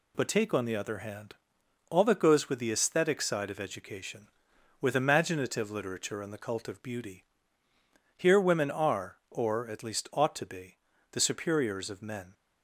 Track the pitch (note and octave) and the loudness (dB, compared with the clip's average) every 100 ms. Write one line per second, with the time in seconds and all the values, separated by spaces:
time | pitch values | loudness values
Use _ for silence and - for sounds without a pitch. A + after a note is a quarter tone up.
0 | _ - B2 G3+ A3 C#3+ A#2+ A2 G2+ G#2 | _ -4 0 2 2 0 0 -4 -4 -8
1 | G#2+ G#2 G#2+ - _ _ _ _ _ E3 | -8 -12 -16 -20 _ _ _ _ _ 2
2 | G#3+ G3 D#3+ D3+ - B2 A#2 G#2+ - D#3+ | 4 6 8 6 4 -2 0 0 0 0
3 | D#3+ C3+ - G#2+ G2+ G2 F#2+ - - G2+ | 0 -2 -2 -4 -4 -6 -10 -10 -14 -12
4 | - G#2 G#2 _ _ _ _ _ C3+ B2+ | -12 -14 -20 _ _ _ _ _ 0 2
5 | C3+ D3 E3+ D#3+ B2 - G#2 G#2 F#2+ F2+ | 4 4 2 -2 -2 -4 -6 -6 -8 -10
6 | - G#2 G2+ G#2 - A2+ - G2+ B2+ A#2+ | -8 -10 -10 -12 -6 -6 -6 -12 -8 -8
7 | A2 F#2 _ _ _ _ _ _ _ _ | -10 -16 _ _ _ _ _ _ _ _
8 | _ _ F3+ G3 F3+ E3+ C#3+ C#3+ D#3 G#2+ | _ _ 6 6 6 2 0 2 2 2
9 | F#2 - _ - A2+ A2 A#2 G#2+ A#2 G#2 | -4 -14 _ -2 0 0 -4 -10 -6 -6
10 | - - D3+ - F#2+ F#2 F#2 _ _ _ | -6 0 0 0 -10 -12 -16 _ _ _
11 | _ - - B2+ - D#3 A#2 F#2+ F#2 F#2+ | _ -2 0 0 0 0 0 -4 -8 -10
12 | G#2+ G#2+ F2+ _ _ _ | -10 -10 -12 _ _ _